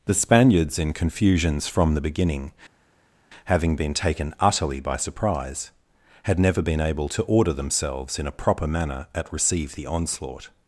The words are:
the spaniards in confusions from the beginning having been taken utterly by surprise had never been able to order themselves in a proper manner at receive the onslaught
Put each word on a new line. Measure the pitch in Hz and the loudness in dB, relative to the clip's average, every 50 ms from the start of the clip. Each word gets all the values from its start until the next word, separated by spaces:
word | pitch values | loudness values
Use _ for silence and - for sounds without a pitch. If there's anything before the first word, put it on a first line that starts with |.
| _ | _
the | - 101 | 0 0
spaniards | - - - 117 117 127 135 101 85 80 73 - - | 0 4 6 6 8 8 8 6 6 2 0 -2 -2
in | 80 76 76 | -2 -2 -2
confusions | - 85 82 - - 104 98 92 85 80 82 73 73 - | -2 -2 -2 0 2 4 4 4 4 2 2 0 0 -4
from | - - 95 85 80 76 | -2 0 2 4 4 2
the | 76 | 2
beginning | 71 80 76 - 92 85 76 69 67 69 _ _ - - _ _ _ _ _ _ _ _ _ _ _ _ - - _ | -2 -2 -2 0 0 0 0 -2 -8 -12 _ _ -20 -20 _ _ _ _ _ _ _ _ _ _ _ _ -20 -20 _
having | - 92 85 82 82 80 | 0 2 2 4 2 2
been | 73 78 73 73 | 0 0 -2 -2
taken | - - 85 80 - 76 73 - - | 0 0 -2 0 0 -4 -6 -2 0
utterly | 98 101 - - - 73 67 69 | 0 2 2 0 -4 -4 -4 -6
by | 65 69 65 | -4 -6 -4
surprise | 65 - - - - 110 107 90 69 65 67 67 - - - _ _ _ _ _ _ _ _ _ _ _ | -4 -6 -8 -6 -2 -2 -2 -2 -2 -6 -8 -10 -12 -14 -14 _ _ _ _ _ _ _ _ _ _ _
had | - 95 85 | -2 2 4
never | 92 92 90 95 | 4 4 4 2
been | 80 85 78 78 | 0 0 0 0
able | 80 78 78 71 76 73 | 0 0 -2 -2 -4 -4
to | - - 110 | -4 -4 -2
order | - 107 113 110 90 73 | 2 2 4 4 2 0
themselves | 67 69 69 - - 80 71 65 65 67 65 - | -2 -4 -4 -2 -2 -2 -4 -6 -8 -8 -8 -8
in | - 73 | -6 -6
a | 71 | -8
proper | - - - 113 95 - 85 | -8 -2 0 0 0 0 -2
manner | 76 78 82 82 73 67 65 69 _ - | -2 -2 -2 -2 -4 -6 -10 -12 _ -8
at | 87 82 - | -8 -8 -6
receive | - 82 - - 92 85 76 69 - | -6 -2 -2 -2 -2 -2 -4 -6 -10
the | - 71 | -12 -8
onslaught | 65 82 85 82 80 - - - 65 64 65 - - _ _ _ | -4 -2 -2 -2 -4 -6 -8 -10 -12 -12 -14 -16 -20 _ _ _